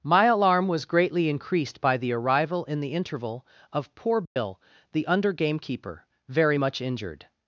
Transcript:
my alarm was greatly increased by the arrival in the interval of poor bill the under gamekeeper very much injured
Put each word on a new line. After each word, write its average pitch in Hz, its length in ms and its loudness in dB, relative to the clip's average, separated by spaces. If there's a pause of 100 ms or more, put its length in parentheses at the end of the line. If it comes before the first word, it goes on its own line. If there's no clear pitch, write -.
my 175 220 4
alarm 196 420 4
was 165 180 -2
greatly 170 440 2
increased 147 520 -2
by 131 160 2
the 120 160 -2
arrival 143 520 0
in 147 140 -4
the 139 140 -6
interval 123 520 -6 (260)
of 147 240 -6
poor 226 260 -2
bill 110 380 -4 (340)
the 156 120 0
under 196 280 2
gamekeeper 151 720 -4 (220)
very 151 300 2
much 139 260 -2
injured 107 460 -8 (200)